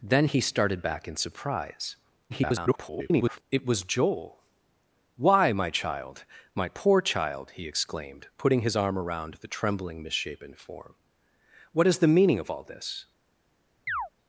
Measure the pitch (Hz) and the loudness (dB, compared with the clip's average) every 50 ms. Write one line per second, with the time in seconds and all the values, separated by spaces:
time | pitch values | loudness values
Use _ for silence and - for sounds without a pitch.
0 | - 101 127 139 156 151 - 135 - - - - 107 98 95 90 85 82 78 73 | 2 4 4 4 4 4 2 2 0 0 2 2 2 2 2 0 -2 -4 -4 -4
1 | - - 80 - - 82 _ - - 143 135 92 73 71 - _ - - - _ | -8 -10 -6 -6 -6 -8 _ -8 -6 -4 -4 -4 -6 -8 -10 _ -12 -12 -12 _
2 | _ _ _ _ _ _ - - 131 - 120 - 85 - - - - - 78 170 | _ _ _ _ _ _ -4 -4 -2 -2 0 0 0 -2 -2 -2 -6 -10 -10 -10
3 | - - - 151 120 117 - - _ _ - 131 127 123 120 98 90 - - 123 | -2 0 2 2 2 0 -2 -4 _ _ -4 -2 0 0 -2 -2 -2 -4 -2 0
4 | 135 190 120 87 80 85 - _ _ _ _ _ _ _ _ _ _ _ _ _ | 0 0 0 -4 -8 -14 -18 _ _ _ _ _ _ _ _ _ _ _ _ _
5 | _ _ _ - 123 185 196 196 185 139 104 98 92 85 - - - 85 73 69 | _ _ _ 0 4 4 6 6 4 4 2 2 -2 -2 -2 -4 -4 -4 -6 -6
6 | 65 65 67 - - _ - - _ _ _ 101 92 87 _ - - 101 98 92 | -8 -12 -14 -18 -20 _ -20 -20 _ _ _ -4 -4 -4 _ 0 4 4 4 4
7 | - - - 92 80 73 69 67 67 - - - 87 78 - - - - - 82 | 4 0 -2 0 -2 -2 -4 -6 -10 -14 -12 -12 -12 -6 -4 -4 -4 -4 -6 -8
8 | 73 69 69 73 - - _ - - 135 131 123 107 117 95 110 98 98 98 95 | -6 -8 -12 -16 -20 -20 _ -2 0 2 2 2 2 2 0 2 0 2 0 -2
9 | 90 85 85 82 80 80 78 - - - - - - 104 101 95 95 87 80 80 | -2 -4 -4 -6 -6 -8 -10 -14 -14 -12 -8 -2 0 0 0 -2 -4 -8 -8 -10
10 | 78 78 - - - 80 73 _ 71 71 69 - - - 82 78 - - - _ | -8 -6 -6 -4 -4 -6 -10 _ -14 -20 -18 -18 -18 -16 -16 -16 -16 -18 -20 _
11 | _ _ _ _ _ _ _ _ _ _ _ - - _ - 156 170 185 170 - | _ _ _ _ _ _ _ _ _ _ _ -20 -20 _ 0 4 4 4 6 6
12 | 170 151 156 180 196 185 127 90 78 - 80 69 - - - - - - - - | 6 6 8 8 6 6 4 2 0 -4 -6 -8 -8 -14 -16 -12 -10 -10 -10 -12
13 | - _ _ _ _ _ _ _ _ _ _ _ _ _ _ _ _ - - - | -14 _ _ _ _ _ _ _ _ _ _ _ _ _ _ _ _ -6 -6 -6
14 | 855 659 _ _ _ | -6 -8 _ _ _